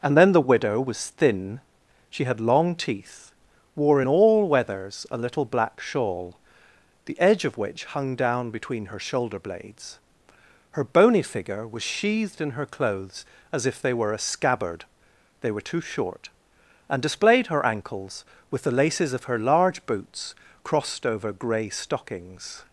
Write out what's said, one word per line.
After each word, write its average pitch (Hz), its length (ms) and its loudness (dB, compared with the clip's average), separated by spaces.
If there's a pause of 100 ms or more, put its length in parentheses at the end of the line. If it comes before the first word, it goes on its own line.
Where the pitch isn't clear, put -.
And 143 140 4
then 185 140 10
the 175 100 8
widow 117 400 4
was 131 380 -6
thin; 104 400 2 (500)
she - 140 -6
had 127 160 -2
long 139 340 4
teeth; - 560 -8 (460)
wore 147 260 4
in 131 80 0
all 208 400 4
weathers 101 640 -2
a 123 60 -6
little 123 280 -4
black 117 360 -2
shawl, 90 560 -6 (720)
the 151 120 -8
edge 190 260 2
of 127 140 -4
which 101 240 -6
hung 135 320 -6
down 123 360 -2
between 110 360 -8
her 104 140 -12
shoulder 113 400 -4
blades; - 580 -14 (760)
her 143 120 -4
bony 202 380 6
figure 107 440 -6
was 110 160 -10
sheathed 214 580 -4
in 151 100 -2
her 131 160 -6
clothes 98 580 -4 (280)
as 131 140 -2
if - 160 -2
they 127 100 0
were 110 200 0
a 107 60 -4
scabbard; 104 680 -2 (560)
they 117 100 -2
were 104 180 -6
too 170 120 -4
short, - 480 -8 (600)
and 131 140 -2
displayed 226 440 4
her 151 200 0
ankles 101 560 -6 (300)
with 135 100 -4
the 123 140 0
laces 151 360 2
of 127 120 -6
her 120 140 -2
large 160 460 2
boots - 480 -6 (300)
crossed - 420 -2
over 110 280 -2
grey 110 360 -2
stockings. - 960 -8 (100)